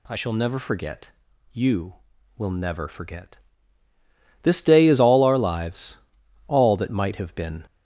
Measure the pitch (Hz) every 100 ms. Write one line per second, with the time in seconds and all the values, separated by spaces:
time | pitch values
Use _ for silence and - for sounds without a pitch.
0 | - 110 120 110 120 131 - 98 76 67
1 | - _ _ _ _ 120 131 101 85 -
2 | _ _ _ - 101 90 90 82 76 -
3 | 85 90 92 - _ _ _ _ _ _
4 | _ _ _ _ 165 175 - 156 160 135
5 | 120 131 131 131 98 82 85 - - -
6 | _ _ _ _ - 139 120 98 98 98
7 | 98 - 87 - 82 80 - _